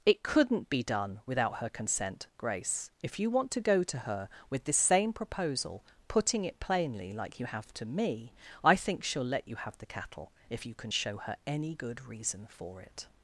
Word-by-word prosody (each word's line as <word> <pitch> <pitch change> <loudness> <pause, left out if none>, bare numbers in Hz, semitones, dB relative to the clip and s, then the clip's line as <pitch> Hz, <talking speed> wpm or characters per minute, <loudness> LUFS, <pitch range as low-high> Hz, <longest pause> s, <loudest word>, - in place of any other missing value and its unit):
"It 420 -3 +7
couldn't 265 -8 +4
be 135 -3 +2
done 100 -3 -2
without 130 0 +1
her 115 - -4
consent, 105 -4 -1
Grace. - - -1
If - - -6
you 215 +3 +2
want 260 +2 +2
to 250 - 0
go 200 -5 +5
to 155 -7 -4
her 100 -5 -5 0.2
with 135 -1 -3
this 150 +1 +5
same 195 +5 +7
proposal, 175 - -3 0.2
putting 220 -1 +3
it 175 - -5
plainly 130 - -1
like 110 +3 -7
you 125 - -3
have 110 -3 -7
to 115 - -7
me, 120 - -2 0.3
I 160 +2 +11
think 190 -2 -2
she'll 140 - 0
let 125 +2 -2
you - - -9
have - - -8
the - - -14
cattle, - - -10 0.2
if 115 0 -6
you 120 - -9
can 110 -1 -11
show 100 +1 0
her - - -6
any 150 +3 -3
good 120 0 -8
reason 110 -2 -4
for 95 -3 -13
it." - - -12
130 Hz, 205 wpm, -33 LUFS, -, 0.3 s, I